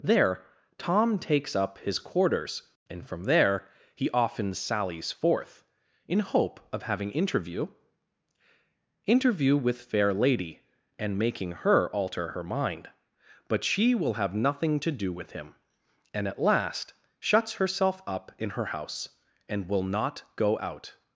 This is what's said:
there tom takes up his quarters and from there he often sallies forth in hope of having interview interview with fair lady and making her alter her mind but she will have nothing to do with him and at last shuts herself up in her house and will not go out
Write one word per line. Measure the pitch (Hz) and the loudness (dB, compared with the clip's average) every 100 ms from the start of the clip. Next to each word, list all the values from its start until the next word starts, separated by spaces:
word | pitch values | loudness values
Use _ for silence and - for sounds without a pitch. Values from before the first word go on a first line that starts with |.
there | 147 214 101 92 - _ _ - | 4 4 4 0 -10 _ _ -8
tom | - 190 233 208 | 0 2 2 0
takes | - 147 - | 0 0 2
up | - 196 - | 0 0 -2
his | - 95 | -4 -4
quarters | - 175 185 92 76 - _ _ _ | -2 0 2 0 -2 -12 _ _ _
and | 90 | -12
from | - 87 | -10 -6
there | 101 165 107 98 - _ _ | 0 4 4 2 -4 _ _
he | - 135 | -4 0
often | - 117 - 101 | 2 0 0 -4
sallies | 92 - 110 95 85 - | -4 -4 -2 -2 -4 -8
forth | - 170 147 - - _ _ _ _ - | -2 0 0 -2 -18 _ _ _ _ -2
in | 190 | -2
hope | 196 226 98 - _ | 0 0 0 -4 _
of | 113 | -8
having | - 98 101 | -4 -2 -2
interview | 139 190 - 85 87 180 _ _ _ _ _ _ _ _ _ _ _ _ _ | -2 0 0 -2 -6 -6 _ _ _ _ _ _ _ _ _ _ _ _ _
interview | - 247 254 185 135 143 | 2 4 4 4 4 4
with | 123 123 | 2 -2
fair | - 104 101 | -2 2 4
lady | 98 135 117 85 78 _ _ _ - | 4 2 2 -2 -10 _ _ _ -6
and | 107 98 | -4 0
making | 113 - 90 | -2 -2 -6
her | 87 196 170 90 | -2 4 4 4
alter | 101 95 - 85 | 0 -2 -2 -6
her | 92 | -6
mind | 85 123 120 80 - _ _ _ _ - _ | -6 -2 -2 -4 -12 _ _ _ _ -20 _
but | 107 | -2
she | - - 240 | 0 2 2
will | 240 143 | 2 0
have | 101 98 | 0 -2
nothing | 101 131 147 160 151 | 0 0 0 0 0
to | 165 | -2
do | 127 98 | -2 -4
with | 87 82 | -4 -8
him | - 73 _ _ _ _ _ _ | -12 -12 _ _ _ _ _ _
and | 107 101 | -4 -4
at | - | 0
last | 170 170 92 - - _ _ _ | 2 2 0 -6 -12 _ _ _
shuts | - 214 226 | 2 2 2
herself | - 190 - 190 185 - | -4 -4 2 0 0 -6
up | 92 - - | -6 -8 -8
in | 107 | -6
her | 120 | -4
house | 98 78 73 - - _ _ _ - | -4 -4 -6 -10 -12 _ _ _ -6
and | 104 90 | -6 0
will | 101 | 0
not | 95 101 131 - - | 0 0 -2 -6 -18
go | - 107 107 | 0 0 2
out | 92 78 - - _ | -2 -8 -16 -20 _